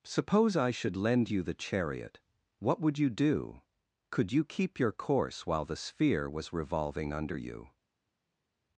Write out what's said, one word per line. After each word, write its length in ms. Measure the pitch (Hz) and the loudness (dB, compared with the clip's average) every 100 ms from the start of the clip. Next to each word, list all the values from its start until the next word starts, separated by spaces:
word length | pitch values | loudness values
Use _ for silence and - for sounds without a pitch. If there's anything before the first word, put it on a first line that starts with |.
Suppose 540 | - - 143 202 226 170 | -2 -2 2 4 4 4
I 140 | 123 | 0
should 260 | 120 110 92 | 0 -2 0
lend 320 | 107 123 104 | 2 4 2
you 140 | 98 | 0
the 100 | 82 | -2
chariot, 640 | 82 - 101 80 65 55 - _ _ _ _ | -6 -2 0 0 -4 -10 -16 _ _ _ _
what 240 | 107 - | 0 2
would 160 | 156 147 | 0 2
you 120 | 143 | 0
do? 520 | 107 147 101 57 60 _ _ _ _ _ | 2 2 2 -2 -12 _ _ _ _ _
Could 200 | - 95 | -2 2
you 140 | 135 | 0
keep 340 | 151 - 185 - | 0 -2 -2 0
your 140 | 120 | -2
course 520 | - - 135 69 - | 0 0 2 2 -4
while 200 | - 80 | -2 -2
the 100 | 78 | -2
sphere 540 | 76 - - 151 85 71 | -6 -8 0 2 2 0
was 240 | 76 78 | -6 -4
revolving 580 | 85 71 82 76 76 76 | -6 -2 -2 -2 -4 -4
under 260 | 76 76 76 | -4 -4 -6
you? 340 | 58 57 62 _ _ _ _ _ _ _ _ _ _ | -8 -12 -16 _ _ _ _ _ _ _ _ _ _